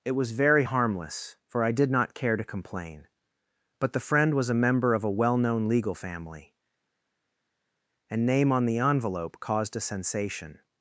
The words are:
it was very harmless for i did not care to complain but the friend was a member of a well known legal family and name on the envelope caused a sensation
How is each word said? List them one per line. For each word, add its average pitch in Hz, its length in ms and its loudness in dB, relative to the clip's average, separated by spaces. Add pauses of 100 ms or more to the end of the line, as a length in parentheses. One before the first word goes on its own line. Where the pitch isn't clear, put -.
it 135 100 -2
was 127 180 0
very 143 320 4
harmless 110 720 -2 (100)
for 120 160 -2
i 113 100 2
did 135 180 2
not 127 240 0
care 113 240 -2
to 110 60 -6
complain 85 640 -10 (720)
but 131 120 0
the 123 80 -2
friend 151 340 2
was 131 140 2
a 120 60 0
member 123 400 4
of 107 100 0
a 107 60 0
well 117 260 2
known 117 320 0
legal 110 260 0
family 82 640 -12 (1600)
and 113 160 0
name 135 240 2
on 127 140 2
the 117 140 0
envelope 113 640 0
caused 107 360 -4
a 104 60 -6
sensation 95 760 -8 (200)